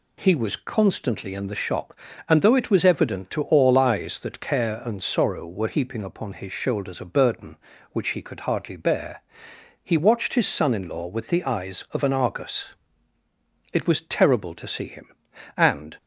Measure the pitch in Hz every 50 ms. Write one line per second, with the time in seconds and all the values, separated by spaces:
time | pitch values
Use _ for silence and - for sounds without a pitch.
0 | _ _ _ - - 190 175 135 113 101 - - _ - - - 214 202 - -
1 | - 127 110 - - 101 95 98 101 95 104 - - - 117 80 - _ - -
2 | - - - - - - 160 156 156 214 254 262 - - 208 175 185 185 170 -
3 | 165 120 107 92 95 _ - 156 143 - 160 147 131 131 127 131 135 127 110 92
4 | 82 90 - - - 110 - - - - 147 131 117 113 107 110 - 123 104 95
5 | - - - - 147 110 92 82 85 85 90 98 110 110 - 156 127 127 - 113
6 | 101 92 - - 113 101 92 - 98 95 - - - 135 120 104 95 92 90 -
7 | 101 87 _ 143 135 120 - - 107 85 78 _ _ - - - - _ _ 113
8 | 110 - - 104 - - - - - - 117 101 - - 95 82 - 170 151 92
9 | 78 80 - - _ _ _ - - - - - - - _ _ _ - 175 156
10 | 151 202 233 233 - - - 254 208 - - - 170 139 120 101 92 82 80 82
11 | 85 90 95 113 - - 170 180 - 135 117 98 92 95 95 - - _ - 135
12 | - 135 135 135 131 113 - - - - - - - - - _ _ _ _ _
13 | _ _ _ _ _ _ _ _ _ _ _ _ _ _ - 165 - - 160 -
14 | _ _ - - 196 151 127 107 - 87 85 - - 107 - - 101 - - -
15 | - _ _ _ _ _ _ - - - _ - 170 147 95 71 76 78 - -
16 | _